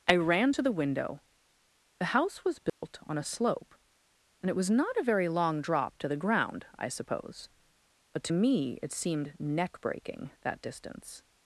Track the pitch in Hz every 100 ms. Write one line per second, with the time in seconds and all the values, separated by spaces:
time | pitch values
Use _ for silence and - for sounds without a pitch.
0 | - 180 165 175 262 285 269 180 143 135
1 | - 143 _ _ _ _ _ _ _ _
2 | 180 247 370 - 370 - - - - -
3 | - 151 156 - 233 - - - _ _
4 | _ _ _ _ 185 180 185 226 381 508
5 | 254 208 175 165 165 151 143 156 127 _
6 | 143 147 185 214 95 87 - - 123 -
7 | - - - - - _ _ _ _ _
8 | _ 156 - 170 240 233 131 - 151 -
9 | 180 151 147 - 147 151 180 - - -
10 | - 50 - - - - 123 135 - -
11 | - - _ _